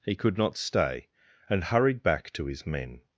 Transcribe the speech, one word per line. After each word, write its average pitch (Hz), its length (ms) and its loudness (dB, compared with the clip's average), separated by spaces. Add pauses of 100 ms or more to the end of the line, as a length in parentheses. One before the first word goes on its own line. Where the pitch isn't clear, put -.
He 101 120 -2
could 98 220 0
not 107 200 0
stay, 67 500 -2 (420)
and 95 160 2
hurried 127 380 2
back 78 300 0
to 76 120 -6
his 69 200 -8
men. 64 360 -6 (160)